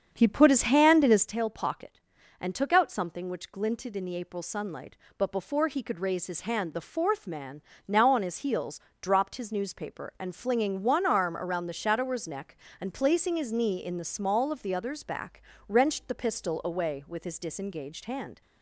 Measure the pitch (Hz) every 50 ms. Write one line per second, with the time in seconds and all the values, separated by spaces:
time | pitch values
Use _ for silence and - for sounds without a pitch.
0 | _ _ _ - 233 208 - - 302 294 277 233 - 226 254 294 302 311 330 320
1 | 294 247 220 202 - - - 226 226 220 220 - - 143 - _ - - _ _
2 | _ _ _ _ _ _ _ _ - 185 185 - 269 262 339 370 330 - - -
3 | 175 175 _ 175 180 180 180 175 - _ - 190 208 220 233 - - 240 202 196
4 | 185 180 175 175 175 _ - 175 165 - - 208 208 202 156 127 147 - - _
5 | _ - _ _ 202 190 - 196 - - 285 294 311 302 - 277 - - 196 160
6 | 185 190 185 180 - - 175 - - 208 233 220 185 165 147 170 - - - -
7 | - 392 427 - - 202 165 151 139 131 139 156 _ _ - - _ - 202 214
8 | 233 262 269 233 196 180 - - - 277 233 170 135 127 - - _ _ _ _
9 | - 180 196 190 196 - - - 240 202 220 202 202 190 - - 165 - _ -
10 | - - _ _ 190 185 175 - - 254 247 233 214 202 196 190 190 240 285 339
11 | 392 359 240 196 185 175 165 - 180 180 180 175 175 170 170 - - 214 214 226
12 | 262 254 254 233 - 160 147 135 147 - - _ - - - - 180 196 - -
13 | 269 277 330 330 - 359 339 330 294 226 220 233 233 214 185 180 - 180 180 175
14 | 165 - - - 202 196 202 226 262 294 302 - - 196 185 180 190 254 294 294
15 | - - 151 - - 180 - - _ - - - - - 202 233 269 311 - -
16 | _ - - - - 226 - - - 180 160 - - 175 170 185 170 160 147 139
17 | 143 156 170 165 - 180 165 - - 160 - - 190 202 175 160 135 143 160 -
18 | - - 254 277 240 135 - _ _ _ _ _